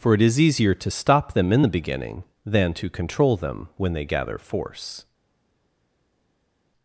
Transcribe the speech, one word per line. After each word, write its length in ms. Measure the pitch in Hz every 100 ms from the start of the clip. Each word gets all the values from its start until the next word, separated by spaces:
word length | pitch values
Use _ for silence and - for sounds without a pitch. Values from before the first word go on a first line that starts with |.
For 140 | 120
it 60 | 107
is 180 | 113 123
easier 340 | 160 131 104
to 160 | 90 98
stop 460 | - - 143 -
them 180 | 110 90
in 120 | 117
the 140 | 139 87
beginning 460 | 78 65 58 53 - _ 110
than 260 | 104 90
to 160 | 85 92
control 460 | - 85 - 139 101
them 340 | 76 53 - -
when 160 | 92
they 120 | 80 73
gather 320 | 73 58 53
force. 720 | - 101 - - - - _ _ _ _ _ _ _ _ _ _ _ _ _ _ _ _ _ _